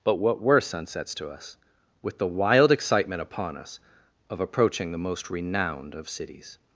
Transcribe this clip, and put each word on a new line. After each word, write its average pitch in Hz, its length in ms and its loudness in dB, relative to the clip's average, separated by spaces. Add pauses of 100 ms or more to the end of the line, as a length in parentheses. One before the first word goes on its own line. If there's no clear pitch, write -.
But 107 120 4
what 104 260 0
were 131 200 6
sunsets 82 540 -8
to 76 140 -8
us, - 280 -16 (440)
with 101 160 -6
the 95 100 0
wild 107 440 6
excitement 98 500 2
upon 80 360 -6
us - 220 -16 (500)
of 95 100 -8
approaching 92 520 0
the 85 60 -6
most 90 320 -6
renowned 87 640 -4
of 78 160 -12
cities! 65 480 -12 (180)